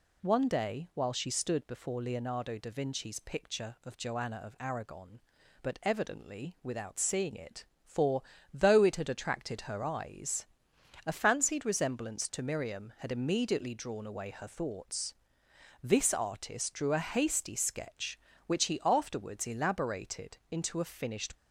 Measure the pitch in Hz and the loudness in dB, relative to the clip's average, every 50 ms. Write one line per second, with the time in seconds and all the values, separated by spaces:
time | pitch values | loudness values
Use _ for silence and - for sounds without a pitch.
0 | _ _ _ _ - 180 214 247 269 254 185 131 110 104 104 135 170 - _ 160 | _ _ _ _ 2 4 4 6 6 4 4 2 2 0 -2 -6 -8 -6 _ 0
1 | 131 123 123 - - 135 - - - - 170 147 - - 123 - - - 123 123 | 0 0 0 -2 -2 -2 -2 -2 0 2 0 0 0 -4 -12 -8 -6 -4 -4 -2
2 | 120 123 123 120 120 127 123 123 117 127 117 110 - 117 107 135 139 135 135 - | -2 -2 -2 -2 -2 -2 -2 -2 -2 -4 -6 -6 -8 -8 -4 -4 -4 -2 -4 -6
3 | - 113 107 - _ - - - - - - - 117 110 120 _ _ 127 - - | -6 -6 -10 -10 _ -6 -6 -6 -4 -6 -6 -6 -6 -8 -10 _ _ -16 -10 -6
4 | - 120 117 120 120 120 110 104 98 107 - _ 127 131 131 117 110 - - 90 | -6 -4 -2 -2 -2 -2 -4 -6 -8 -12 -10 _ -4 -4 -4 -4 -4 -8 -12 -14
5 | 92 87 104 117 _ _ _ _ - - _ - - 135 123 - - 196 220 214 | -14 -16 -18 -20 _ _ _ _ -20 -20 _ -4 -4 -4 -4 0 0 0 2 2
6 | - - - - - 73 101 101 127 175 - _ - 127 120 113 104 92 - - | 0 -4 -6 -10 -12 -12 -10 -8 -8 -10 -10 _ -6 -6 -4 -4 -6 -6 -2 0
7 | - - - 190 196 156 110 87 82 - - - - _ _ _ _ - - - | 0 2 2 0 0 -2 -4 -8 -14 -14 -14 -16 -18 _ _ _ _ -4 2 4
8 | 151 139 135 131 - - - - - _ - 139 - 196 214 220 202 185 - 175 | 4 4 4 2 -2 -6 -20 -20 -20 _ 2 6 8 10 10 10 10 8 6 2
9 | 156 139 127 - - 170 123 - - - 123 104 - - 107 101 120 151 160 117 | -2 -2 -2 -2 -2 -2 -2 -2 -2 -8 -8 -6 -6 -6 -4 -2 -2 -2 -2 -4
10 | - - 98 95 - - - - - _ _ _ _ _ _ _ _ - - - | -6 -8 -10 -8 -6 -4 -4 -4 -6 _ _ _ _ _ _ _ _ -20 -20 -6
11 | - 165 165 - - 214 240 294 285 - 214 196 - 226 190 - 151 131 127 120 | -4 -4 -2 4 4 4 6 6 4 2 2 0 0 0 2 4 2 2 2 -2
12 | 117 113 110 104 - - - - 127 131 156 156 135 113 101 98 104 117 - - | -6 -6 -4 -4 -4 -4 -2 -4 -2 0 0 0 0 -2 -4 -6 -8 -12 -12 -8
13 | - 123 123 123 127 143 185 226 247 220 202 143 - 123 117 107 - 127 110 107 | -4 -2 0 0 2 2 4 4 4 2 2 0 0 -4 -6 -6 -6 -6 -6 -6
14 | 107 104 104 101 98 98 - - 98 104 - - 170 143 104 92 - _ - - | -6 -6 -6 -6 -6 -8 -8 -10 -12 -12 -4 -4 -2 -2 -2 -6 -8 _ -6 -4
15 | - - - _ _ _ _ _ _ _ _ - - - - - - 123 185 277 | -4 -6 -8 _ _ _ _ _ _ _ _ -20 -20 -20 -18 -12 4 4 6 6
16 | - - - - 117 101 98 - - - - - - - _ - 147 139 151 156 | 6 4 2 2 0 -2 -4 -8 -10 -10 -6 -6 -6 -6 _ 0 2 2 2 2
17 | 160 - - 233 294 311 - - - - - - - - - - - - _ - | 0 0 2 2 2 4 2 0 -2 -2 -4 -2 -2 -2 -2 -6 -10 -10 _ -8
18 | - - - _ _ - - - _ - 170 170 - - 160 - - 165 233 302 | -6 -6 -6 _ _ -20 -20 -20 _ -2 2 2 2 0 0 2 4 6 6 6
19 | 285 - - 131 101 107 104 - - 120 113 117 147 180 190 - 147 117 104 92 | 4 0 -6 -6 -6 -6 -8 -6 -6 -6 -2 0 0 0 2 0 0 -2 -2 -4
20 | - - - - - - - _ _ _ 160 165 165 - - - - - - - | -4 -8 -10 -10 -10 -12 -14 _ _ _ -4 -4 -4 -2 -2 -2 -4 -4 -4 -6
21 | 143 117 110 104 - - - _ _ _ | -6 -4 -4 -6 -6 -8 -10 _ _ _